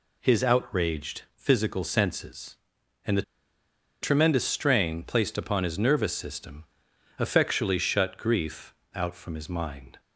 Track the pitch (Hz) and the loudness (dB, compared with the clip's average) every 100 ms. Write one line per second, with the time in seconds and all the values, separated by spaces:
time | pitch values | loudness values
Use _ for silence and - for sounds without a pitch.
0 | _ _ - 113 123 123 - 95 85 80 | _ _ 4 4 4 2 2 0 0 -2
1 | - - - _ - 120 104 95 90 - | -6 -14 -16 _ 2 2 2 -2 0 2
2 | 98 - - - - - _ _ _ _ | 2 0 -12 -14 -18 -20 _ _ _ _
3 | - 98 - _ _ _ _ _ _ _ | -2 -2 -2 _ _ _ _ _ _ _
4 | - 143 160 135 - - 143 120 85 80 | 0 4 4 2 0 -2 2 2 2 -4
5 | - 120 104 - 95 101 90 82 117 147 | 0 0 0 -4 -2 -2 0 0 0 2
6 | 104 - 73 - - 73 - _ _ _ | 0 -4 -8 -10 -12 -14 -18 _ _ _
7 | _ - 120 165 - - 101 92 - - | _ -6 2 2 2 0 0 0 0 0
8 | 95 - 113 107 80 - - _ _ 98 | 0 -2 0 0 0 -6 -18 _ _ -4
9 | 90 - - 80 78 87 80 71 65 - | -4 -4 -8 -8 -4 -4 -4 -8 -16 -20
10 | _ | _